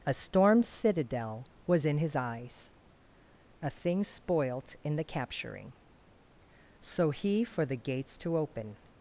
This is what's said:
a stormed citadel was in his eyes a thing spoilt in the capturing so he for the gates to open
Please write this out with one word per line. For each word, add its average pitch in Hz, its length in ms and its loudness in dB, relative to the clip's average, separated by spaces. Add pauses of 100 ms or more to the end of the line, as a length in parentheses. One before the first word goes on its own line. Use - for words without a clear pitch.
a 139 120 0
stormed 208 500 6
citadel 123 800 -2 (220)
was 170 180 4
in 147 140 2
his 151 180 0
eyes 123 560 -4 (880)
a 147 80 -2
thing 175 320 -2
spoilt 139 840 -2
in 151 120 0
the 160 80 -2
capturing 110 720 -8 (1040)
so 165 300 0
he 202 340 0
for 165 220 -2
the 135 100 -4
gates 131 400 -6
to 165 200 -2
open 110 400 -4 (240)